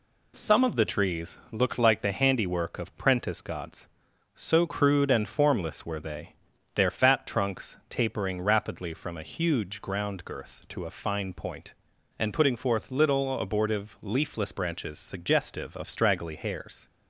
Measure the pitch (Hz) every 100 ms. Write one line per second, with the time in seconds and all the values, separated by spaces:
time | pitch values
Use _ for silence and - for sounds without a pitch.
0 | _ _ _ - - 214 254 123 107 -
1 | 98 82 85 - - 110 123 - 117 110
2 | 101 98 135 131 95 87 82 - 85 -
3 | 135 123 - 85 - 78 78 - - _
4 | _ _ _ - - 160 175 - 143 143
5 | 135 117 104 - 147 120 82 - 85 78
6 | 80 76 80 _ _ _ _ - 92 -
7 | 127 135 - 113 101 92 - - _ -
8 | 113 110 95 90 92 107 - 87 87 85
9 | 90 82 78 - 165 135 95 - - 98
10 | 104 95 - 69 - - - - 82 -
11 | 107 101 95 90 92 76 - _ _ _
12 | _ - 107 - 147 120 127 113 - 131
13 | 151 139 135 131 101 107 107 104 104 -
14 | 104 120 151 - 101 - 90 85 80 76
15 | - 92 87 151 - - 71 85 85 -
16 | 110 92 82 78 110 87 - - - _